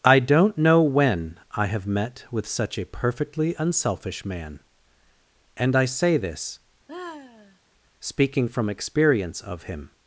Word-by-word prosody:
I 130 +1 +9
don't 150 - +4
know 160 +1 +6
when 130 - +2 0.2
I 105 0 0
have 100 -1 -5
met 105 +6 -4
with 110 -3 -4
such - - -3
a - - -6
perfectly 150 +6 -3
unselfish 165 +2 -1
man 80 -6 -9 1.0
and 125 +2 +1
I 130 0 +5
say 155 +6 +2
this, - - -6 1.4
speaking 135 -3 0
from 115 -2 -3
experience 105 - +1
of 90 -7 -11
him. 75 -7 -12
125 Hz, 130 wpm, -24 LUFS, 100-150 Hz, 1.4 s, I